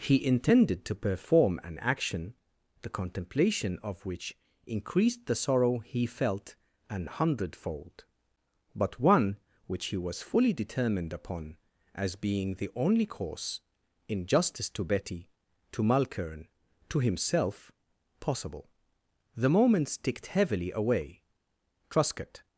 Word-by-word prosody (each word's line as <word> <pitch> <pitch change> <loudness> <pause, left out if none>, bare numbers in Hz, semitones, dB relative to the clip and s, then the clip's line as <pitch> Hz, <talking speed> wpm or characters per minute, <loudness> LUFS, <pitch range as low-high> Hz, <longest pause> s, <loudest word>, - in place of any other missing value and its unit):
He 135 0 +4
intended 155 - +5
to 105 - -3
perform 100 - +3
an 85 -2 -11
action 85 +6 -2 0.5
the - - -9
contemplation 95 - -1
of 100 -5 -8
which 90 -2 -7 0.3
increased 200 - 0
the - - +1
sorrow 125 -2 +3
he 120 +1 -3
felt 100 -5 -3 0.3
an 95 -6 -6
hundredfold, 115 - -4 0.7
but - - -2
one 100 +1 +5 0.3
which 90 -1 -4
he 100 - -3
was 90 -1 -5
fully 230 0 +3
determined 105 - -2
upon 85 -2 -9 0.4
as 95 -1 -2
being 100 -1 -2
the 100 +2 -6
only 215 - +3
course, - - -5 0.5
in 95 -5 -4
justice 145 - +2
to 100 - -5
Betty, 95 -2 -3 0.4
to - - -2
Malkern, 100 - 0 0.4
to 150 - +1
himself, 115 -10 +1 0.5
possible. - - -5 0.7
The 130 +3 +2
moments 195 - +5
ticked 130 -3 -5
heavily 170 - +1
away. 110 - -1 0.7
Truscott - - 0
105 Hz, 120 wpm, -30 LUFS, 90-135 Hz, 0.7 s, intended